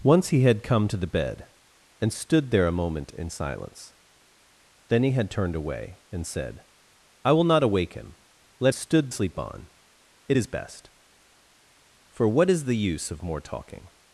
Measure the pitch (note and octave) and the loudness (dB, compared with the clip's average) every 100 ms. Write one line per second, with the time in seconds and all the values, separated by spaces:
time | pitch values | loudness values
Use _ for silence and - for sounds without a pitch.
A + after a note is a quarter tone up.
0 | C3 F3 - C#3+ B2+ G#2+ - A#2 G#2 G2 | 6 6 4 4 4 2 2 0 2 -2
1 | F2 F2 C2 - - _ _ _ _ _ | -2 -2 -4 -6 -16 _ _ _ _ _
2 | A2 - - D#3+ C3+ A2+ F2 F2 E2+ D#2 | -4 -4 0 0 2 2 2 0 -2 -4
3 | C#2 - E2+ - C#2+ G#1+ - - - _ | -8 -10 -10 -6 -6 -6 -12 -16 -20 _
4 | _ _ _ _ _ _ _ _ _ A#2 | _ _ _ _ _ _ _ _ _ 2
5 | C3+ C3 G2 - F2+ D#2+ D2 B1 G#1+ F2+ | 2 0 -2 -2 -2 -2 -4 -8 -10 -16
6 | _ F2+ E2 F2 B1+ - _ _ _ _ | _ -10 -6 -8 -8 -12 _ _ _ _
7 | _ _ B2 D#3 E3+ D#3+ B2+ G2 F2 - | _ _ 2 4 4 4 4 2 0 -8
8 | A1 - _ _ _ _ B2+ - - D#3+ | -18 -20 _ _ _ _ 0 0 2 2
9 | C3+ - F#2+ - A1 - - _ _ _ | 2 -2 -4 -4 -10 -12 -18 _ _ _
10 | _ _ - C3 G#2 C#2+ - - - _ | _ _ 0 0 0 -6 -10 -18 -20 _
11 | _ _ _ _ _ _ _ _ _ _ | _ _ _ _ _ _ _ _ _ _
12 | _ - A2 A#2+ F#3 F3 C3+ A#2 G2+ D2+ | _ 0 2 4 2 2 0 0 0 -2
13 | - D#2 F2 D#2 - A#1 - - F2 _ | -6 -8 -8 -8 -8 -12 -12 -20 -20 _
14 | _ | _